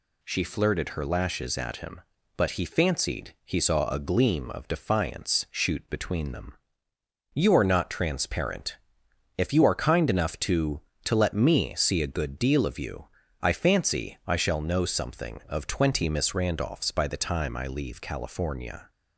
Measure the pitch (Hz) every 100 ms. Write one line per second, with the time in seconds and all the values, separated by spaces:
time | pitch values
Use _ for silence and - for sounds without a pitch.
0 | _ _ - - 85 - 104 90 73 -
1 | 71 87 92 - 62 - - - - -
2 | _ _ _ - 85 - 87 - 180 175
3 | - 62 95 _ - 90 - 78 65 73
4 | 71 92 127 80 60 - - - - 110
5 | 76 58 - - - - - 76 _ 73
6 | - 87 73 57 50 - _ _ _ _
7 | _ _ _ 139 196 165 95 92 - -
8 | 85 67 - - 64 50 - - _ _
9 | _ _ _ - 90 147 127 90 - 175
10 | 156 95 82 - - 85 78 73 _ _
11 | - 110 107 101 131 151 65 - - 90
12 | 71 85 71 71 127 147 92 - 62 50
13 | - _ _ _ 90 - 175 196 - 67
14 | 55 - - 87 - 78 78 90 87 -
15 | 62 - 58 55 - 78 - - 139 135
16 | 82 76 - 95 90 82 - - - -
17 | 73 71 - 85 71 62 65 69 67 60
18 | - 69 60 - 85 67 60 - - _
19 | _